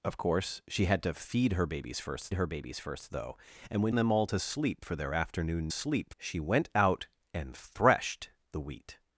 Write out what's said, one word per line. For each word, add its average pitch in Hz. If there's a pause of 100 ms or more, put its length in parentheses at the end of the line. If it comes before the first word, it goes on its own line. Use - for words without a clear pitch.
Of -
course, 87
she -
had 92
to 85
feed 120
her 87
babies 71
first -
her 90
babies 71
first, -
though, 62 (320)
and 104
when 110
them 117
all 107
to 101
sleep -
for 85
their 71
afternoon 82
sleep, 143
she -
went 92
out 98 (280)
and 69
threshed - (220)
the 80
Wheat. 69 (200)